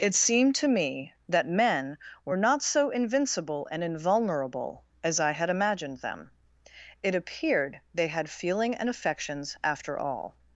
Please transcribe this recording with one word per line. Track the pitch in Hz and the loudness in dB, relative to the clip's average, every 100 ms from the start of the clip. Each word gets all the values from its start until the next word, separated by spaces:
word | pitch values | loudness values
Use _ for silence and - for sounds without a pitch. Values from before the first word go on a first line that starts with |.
It | 202 | 2
seemed | 190 - 233 269 | 2 4 6 6
to | 269 294 | 4 4
me | 226 147 135 139 _ - | 4 2 -4 -10 _ 0
that | 175 | 0
men | 156 185 233 156 135 147 - - | 2 2 4 2 -2 -8 -16 -14
were | - | -2
not | 185 214 285 | 2 2 2
so | - 302 285 | 2 2 2
invincible | 247 240 269 277 - 160 147 - | 0 0 2 0 -2 -4 -6 -4
and | 160 | -4
invulnerable | 170 160 165 214 220 151 135 127 127 143 _ _ | -2 0 2 2 2 0 -2 -4 -6 -10 _ _
as | 165 165 | -2 2
I | 151 | 2
had | 151 170 | 2 0
imagined | 185 208 196 147 127 | 2 2 0 -6 -6
them | 113 85 76 _ _ _ - - - - | -8 -8 -14 _ _ _ -20 -20 -20 -4
it | 196 | -2
appeared | 185 - - 320 196 139 - _ | -2 -4 -4 0 2 0 -6 _
they | 165 165 | -2 0
had | 165 151 | -2 -4
feeling | - 175 196 233 | -4 -2 0 0
and | - 240 | -2 -4
affections | 240 165 151 - 143 143 - | -2 -4 -4 -6 -6 -8 -4
after | 151 143 - 143 | -4 -4 -6 -4
all. | 143 120 - _ _ | -4 -4 -8 _ _